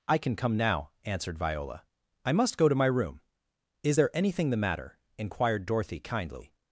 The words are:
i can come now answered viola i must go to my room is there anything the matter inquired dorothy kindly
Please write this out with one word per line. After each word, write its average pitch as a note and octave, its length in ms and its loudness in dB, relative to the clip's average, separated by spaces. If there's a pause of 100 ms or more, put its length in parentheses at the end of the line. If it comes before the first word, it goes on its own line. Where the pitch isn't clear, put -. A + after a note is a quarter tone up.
i D#3 100 4
can C3 180 0
come A2+ 220 0
now G2+ 340 0 (120)
answered F#2 340 -4
viola D2 460 -4 (420)
i B2+ 60 0
must A3 260 2
go D#3+ 120 6
to C#3 60 4
my C3 100 4
room A#2 360 0 (640)
is D3 160 4
there D3 180 6
anything F3 360 0
the A#2 80 2
matter D#2+ 400 -4 (200)
inquired A2 480 -2
dorothy A2 340 -2
kindly D2 540 -8 (180)